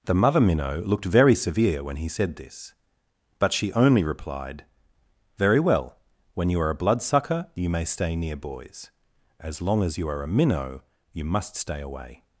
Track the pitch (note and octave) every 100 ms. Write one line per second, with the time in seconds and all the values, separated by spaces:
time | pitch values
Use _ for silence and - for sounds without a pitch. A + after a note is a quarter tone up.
0 | - F#2 A#2+ D#3 G#2+ D#2+ C#2 D2 G2 G2+
1 | F#2+ A2 C#3 A#2 - D#2+ A2 D2 C#2+ C#2+
2 | D#2+ - F#2+ C#2+ C#2+ - - _ _ _
3 | _ _ _ _ G2 - G#2 A2+ C3+ A#2
4 | D#2 C#2+ - C#2 C2+ C2+ _ _ _ _
5 | _ _ _ - G2 B2 E3+ F2+ B1 _
6 | _ _ _ - F2 F2 D#2 D2 F2+ A#2+
7 | - C#3+ - E3 F3 - F2 E2+ E2 -
8 | F2 E2 E2 D2 C#2+ B1+ B1 - - _
9 | _ _ _ _ D#2+ D2+ F2 G#2+ F2+ D#2
10 | D#2 D2 D2 G#2+ D#3+ D#2+ C2 C2 _ _
11 | _ D#2+ D#2 G2+ - - - D2 C#2 C2+
12 | B1+ A#1+ _ _